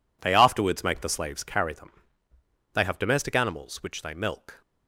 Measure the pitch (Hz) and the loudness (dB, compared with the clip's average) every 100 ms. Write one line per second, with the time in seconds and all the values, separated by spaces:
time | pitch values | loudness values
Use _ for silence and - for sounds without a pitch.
0 | _ _ 92 98 127 - 98 87 95 82 | _ _ 2 8 8 6 0 0 -2 -4
1 | 85 - 78 71 - 104 85 76 - _ | -4 -4 -6 -8 -4 -2 -2 -4 -18 _
2 | _ _ _ - _ _ _ - 98 - | _ _ _ -20 _ _ _ -2 -2 -2
3 | 101 139 - 127 117 76 64 - - - | 0 0 0 0 -2 -4 -12 -12 -10 -10
4 | 80 78 104 - - - _ _ | -12 -6 -6 -6 -14 -20 _ _